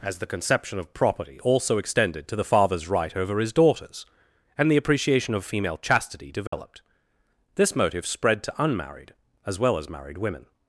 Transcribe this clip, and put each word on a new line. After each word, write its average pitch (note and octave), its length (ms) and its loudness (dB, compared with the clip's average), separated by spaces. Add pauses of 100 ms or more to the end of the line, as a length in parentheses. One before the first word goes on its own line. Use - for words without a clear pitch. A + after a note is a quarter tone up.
As F#2+ 160 -6
the F2+ 80 -6
conception G2+ 540 -2
of E2+ 140 -12
property G2 480 -2
also B2 360 2
extended F#2 500 -2
to - 80 -6
the G#2 80 -2
father's F#2+ 440 4
right E2+ 280 -2
over G2 240 -2
his A2 140 -2
daughters, D#3 520 2 (520)
and D3+ 140 4
the D3 60 6
appreciation C#3 560 2
of G2 120 -2
female F#2+ 320 -4
chastity - 540 -2
developed, - 520 -8 (760)
this G3 200 2
motive F2 300 0
spread A2 380 0
to - 140 -8
unmarried D2+ 560 -4 (320)
as F#2+ 140 -4
well A#2 180 2
as D2+ 120 -6
married D2 280 -12
women. F2+ 280 -6 (220)